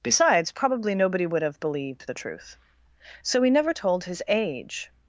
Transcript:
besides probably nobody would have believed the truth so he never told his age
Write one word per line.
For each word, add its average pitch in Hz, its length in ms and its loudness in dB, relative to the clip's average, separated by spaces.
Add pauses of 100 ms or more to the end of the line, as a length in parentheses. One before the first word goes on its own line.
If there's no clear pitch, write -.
besides 226 500 4
probably 233 420 -2
nobody 185 320 0
would 165 160 -2
have 147 160 -4
believed 139 500 -6
the 127 80 -8
truth - 460 -12 (640)
so 254 200 0
he 254 80 6
never 302 220 4
told 180 300 0
his 180 240 -8
age 175 640 -4 (180)